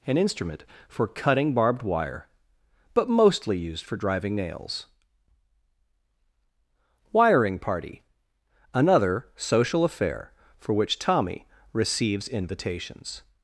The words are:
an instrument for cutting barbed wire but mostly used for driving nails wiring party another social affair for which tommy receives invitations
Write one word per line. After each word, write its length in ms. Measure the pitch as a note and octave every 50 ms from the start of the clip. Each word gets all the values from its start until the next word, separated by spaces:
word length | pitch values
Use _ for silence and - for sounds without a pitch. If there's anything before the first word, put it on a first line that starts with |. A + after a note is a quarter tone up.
| _
an 100 | C#3 C3
instrument 480 | E3 G3 G#3 - - F#2+ E2+ D2+ - - - - - - _
for 180 | - - A#2
cutting 480 | G2 - - - C#3+ C3+ C3 C#3+ D#3 C3
barbed 280 | A#2+ A2 A#2 B2 A#2+
wire 460 | A#2+ G2+ F2 E2 D#2+ C#2 B1 - - _ _ _ _ _ _ _ _ _ _ _ _ _ _
but 140 | A#3+ - B3+
mostly 500 | A#3 A#3 A3 G3+ - - - A2 G2+ F2+
used 260 | E2+ E2 D#2+ - -
for 120 | - -
driving 380 | E2+ G#2 G2 F#2+ F#2 F#2 G2+ G#2
nails 520 | G#2 F#2 E2 C#2+ - - - - - - _ _ _ _ _ _ _ _ _ _ _ _ _ _ _ _ _ _ _ _ _ _ _ _ _ _ _ _ _ _ _ _ _ _ _ _ _ _ _ _ _ _ _ _ _
wiring 460 | - G#3+ A#3 A#3 G3 C3+ A2+ G2 F#2+ F2+
party 440 | - - F#2+ E2+ C#2+ - - - _ _ _ _ _ _ _ _ _ _ _ _ _ _ -
another 540 | B2+ C#3 F3+ F#3+ C#3 G2+ F#2 F2+ A#2+ - _ _
social 480 | - - - A#2 A2+ A#2+ - - E3 E3+
affair 480 | E3 - - G2+ E2 C#2 - - - _ _ _ _ _
for 180 | _ - - G#2+
which 240 | G#2 G#2 - - -
tommy 500 | - - F#3 D#3+ G#2 F2+ - - - _ _ _ _ -
receives 560 | - A2+ A2 - - - B2 G#2+ G2+ G2+ - -
invitations 960 | - G#2+ F#2 E2+ G2 - - G2 F2 F2 - - - - - - - - _ _ _ _